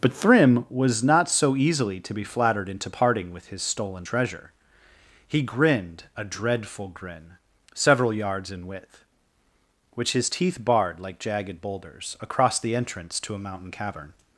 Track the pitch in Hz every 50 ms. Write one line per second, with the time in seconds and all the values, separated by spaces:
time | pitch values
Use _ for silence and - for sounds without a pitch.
0 | - 127 - - - 202 254 233 156 127 120 120 - - - 127 131 131 113 104
1 | 120 135 156 170 175 - - - 156 139 135 135 135 160 165 139 123 101 95 92
2 | - - 104 104 101 - - 123 120 113 107 104 95 95 98 98 - 95 - -
3 | 127 123 117 107 87 87 87 87 - - 98 92 - - - - 107 98 92 90
4 | 87 - - 120 127 117 87 - - - _ _ _ _ _ _ _ _ _ _
5 | _ _ _ _ _ _ - 151 135 117 110 120 156 160 143 110 92 85 85 82
6 | - _ _ - 107 98 - - 104 117 123 120 104 - - - 101 95 87 -
7 | 95 90 85 80 80 85 90 _ _ _ _ _ _ _ _ - - 151 143 123
8 | 127 117 107 107 104 101 98 98 95 92 98 90 87 92 95 92 - _ - -
9 | _ _ _ _ _ _ _ _ _ _ _ _ _ _ _ _ _ _ _ 120
10 | 117 - - 127 120 - - - 175 185 175 127 107 123 120 110 98 87 80 82
11 | 92 95 90 _ - 110 104 104 98 98 92 82 - 101 98 95 - 87 - -
12 | - - - _ 113 - - - 127 120 - - - 113 113 123 123 - - 98
13 | 82 82 - - - - 107 101 98 98 95 92 92 90 - - 104 104 95 82
14 | 73 78 - _ _ _ _